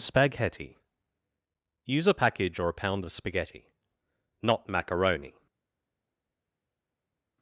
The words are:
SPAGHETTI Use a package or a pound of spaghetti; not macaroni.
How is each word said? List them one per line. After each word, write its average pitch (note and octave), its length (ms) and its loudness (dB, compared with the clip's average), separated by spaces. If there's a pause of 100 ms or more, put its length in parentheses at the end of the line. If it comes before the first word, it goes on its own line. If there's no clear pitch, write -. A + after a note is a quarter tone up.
SPAGHETTI B2 760 0 (1080)
Use D3+ 220 0
a G3+ 80 6
package G2 460 2
or E2+ 80 2
a E2 40 0
pound G2 300 -4
of E2 80 -8
spaghetti; E2+ 560 -6 (760)
not A2+ 280 0
macaroni. F2 720 0 (2000)